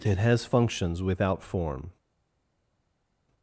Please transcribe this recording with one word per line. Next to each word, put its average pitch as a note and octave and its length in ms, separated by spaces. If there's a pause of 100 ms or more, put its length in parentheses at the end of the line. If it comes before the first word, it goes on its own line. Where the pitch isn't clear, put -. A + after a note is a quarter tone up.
It G2+ 140
has A#2 280
functions F#2+ 600
without F#2+ 400
form. D#2+ 480 (1500)